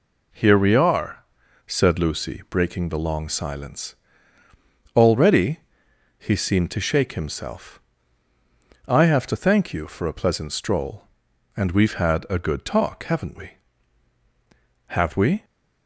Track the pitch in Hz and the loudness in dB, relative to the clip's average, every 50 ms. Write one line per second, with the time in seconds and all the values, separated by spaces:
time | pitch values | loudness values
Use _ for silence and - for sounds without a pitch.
0 | _ _ _ _ _ _ _ - 113 104 104 101 98 98 107 123 160 180 143 85 | _ _ _ _ _ _ _ 2 6 6 6 6 6 4 4 4 4 2 0 -2
1 | 78 - - - _ _ _ _ _ _ _ _ _ - - - - 90 82 87 | -4 -6 -14 -18 _ _ _ _ _ _ _ _ _ -12 -2 2 4 4 4 4
2 | 85 82 78 - - - - - - _ - 95 90 87 - 90 87 82 80 78 | 0 0 0 -2 -8 -8 -10 -12 -14 _ -2 -2 0 0 -2 -6 -6 -4 -4 -4
3 | 80 80 78 78 78 76 - - 85 76 71 71 71 67 69 - - - - _ | -4 -4 -4 -4 -6 -6 -8 -6 -6 -6 -8 -10 -12 -14 -14 -14 -16 -16 -16 _
4 | _ _ _ _ _ _ _ _ _ _ _ _ _ _ _ _ _ _ _ 120 | _ _ _ _ _ _ _ _ _ _ _ _ _ _ _ _ _ _ _ 6
5 | 117 113 113 113 151 208 196 113 90 120 165 _ _ _ _ _ _ _ _ _ | 6 6 6 4 4 4 4 4 2 0 -2 _ _ _ _ _ _ _ _ _
6 | _ _ _ _ - - 107 - - - 101 92 85 80 - 101 - - - 143 | _ _ _ _ -4 -4 -2 -2 -2 -2 0 0 0 -2 -4 -6 -4 -2 0 0
7 | 131 - - - 78 73 - - - 62 58 - - - - _ _ _ _ _ | -2 -2 -6 -8 -8 -8 -10 -10 -10 -12 -12 -14 -18 -20 -20 _ _ _ _ _
8 | _ _ _ _ _ _ _ _ _ _ _ _ _ _ _ _ _ - 123 135 | _ _ _ _ _ _ _ _ _ _ _ _ _ _ _ _ _ 0 2 4
9 | 165 165 156 131 - - 110 - - 180 208 214 - - - 78 78 - - - | 4 4 2 0 0 -2 -6 -2 0 2 2 2 0 -2 -6 -8 -8 -10 -8 -6
10 | 87 80 - - - 92 87 - 80 76 - - - - 101 82 67 67 - - | -6 -6 -4 0 0 0 0 -2 -8 -8 -8 -8 -2 -2 -2 -2 -2 -6 -10 -14
11 | _ _ _ _ _ _ _ _ _ _ _ - 101 90 82 101 107 104 - - | _ _ _ _ _ _ _ _ _ _ _ -4 -4 0 4 4 2 2 2 -2
12 | 92 82 80 80 - - 92 87 - 80 73 69 _ - - 214 214 - - _ | 0 0 0 0 -2 -4 -6 -4 -2 -2 -4 -4 _ -2 0 0 0 0 -6 _
13 | - - 165 156 - 78 - - 87 - _ _ _ _ _ _ _ _ _ _ | -6 -6 -4 -4 -4 -10 -12 -14 -18 -18 _ _ _ _ _ _ _ _ _ _
14 | _ _ _ _ _ _ _ _ _ _ _ _ _ _ _ _ _ _ - 90 | _ _ _ _ _ _ _ _ _ _ _ _ _ _ _ _ _ _ -4 -4
15 | 87 82 - 98 98 135 190 214 _ _ _ _ _ _ _ _ _ | -4 -2 0 0 0 0 0 -2 _ _ _ _ _ _ _ _ _